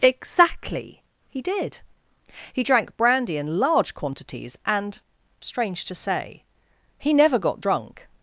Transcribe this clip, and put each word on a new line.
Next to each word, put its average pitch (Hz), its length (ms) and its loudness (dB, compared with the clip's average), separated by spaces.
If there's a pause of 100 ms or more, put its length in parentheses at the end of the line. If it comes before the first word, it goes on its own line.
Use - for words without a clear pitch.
"Exactly. - 1000 2 (240)
He 262 140 -8
did. 349 380 -4 (720)
He 254 100 -2
drank 233 340 2
brandy 240 400 0
in 151 220 -2
large 277 340 2
quantities, 131 720 -8
and, 202 340 -4 (400)
strange 202 460 -4
to 185 100 -6
say, 160 480 -4 (540)
he 302 160 2
never 285 260 6
got 151 220 0
drunk." 151 500 -4 (140)